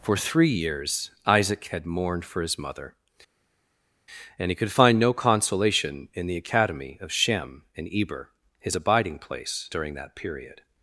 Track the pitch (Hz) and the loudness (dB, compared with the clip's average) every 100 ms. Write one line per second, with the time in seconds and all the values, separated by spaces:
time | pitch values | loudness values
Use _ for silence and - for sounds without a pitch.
0 | - 101 - 160 165 101 82 73 73 - | 0 0 2 4 4 2 -2 -4 -4 -6
1 | - _ - 104 98 104 - 87 82 85 | -6 _ 4 4 4 -2 -4 -8 -4 -2
2 | 90 87 85 92 82 - 71 69 67 _ | 0 -2 -4 -4 -4 -4 -6 -10 -14 _
3 | _ _ - _ _ _ _ _ _ _ | _ _ -20 _ _ _ _ _ _ _
4 | - - - - 92 90 107 - 123 113 | -20 -20 -20 -6 -4 -2 0 6 8 8
5 | 120 123 120 107 - 95 104 101 73 71 | 4 4 2 4 2 2 2 2 -2 -8
6 | - - 87 87 - 117 107 76 67 - | -12 -6 -4 -4 0 2 2 -2 -10 -14
7 | 90 - - 104 67 67 _ - 80 104 | -8 -2 0 0 -4 -16 _ -10 -4 -2
8 | 92 69 - _ _ _ - 90 80 113 | -2 -6 -12 _ _ _ -6 -2 2 2
9 | 95 73 - 65 - - - 85 76 71 | 2 -8 -10 -10 -8 -10 -8 -6 -6 -8
10 | 67 - 95 71 62 - _ _ | -12 -10 -10 -8 -12 -20 _ _